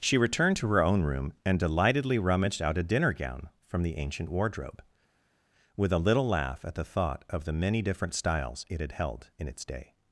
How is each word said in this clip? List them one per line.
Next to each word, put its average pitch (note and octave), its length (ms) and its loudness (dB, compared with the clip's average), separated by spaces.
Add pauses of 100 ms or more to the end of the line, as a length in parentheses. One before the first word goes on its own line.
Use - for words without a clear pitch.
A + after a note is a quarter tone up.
She - 140 2
returned D#3+ 400 4
to A#2 100 -2
her G#2 140 4
own F2+ 220 4
room C#2 300 -2 (120)
and F#2 140 4
delightedly A#2 580 2
rummaged F#2+ 420 2
out D#2+ 200 0
a - 20 0
dinner A2 320 2
gown C2 360 -8 (180)
from F2 160 -2
the E2 140 -2
ancient D2 320 -6
wardrobe, F2+ 520 -4 (960)
with G2 140 2
a E2+ 80 4
little A#2 280 4
laugh C#2+ 380 -2
at E2+ 80 -8
the D#2+ 100 -4
thought E2+ 460 -2
of D#2+ 140 -4
the D#2 100 -4
many G2 300 0
different F2+ 320 -4
styles D2+ 540 -2
it F2 100 -6
had D2+ 120 -6
held B1+ 440 -6
in D#2 100 -6
its - 200 -10
day. C2+ 280 -10 (180)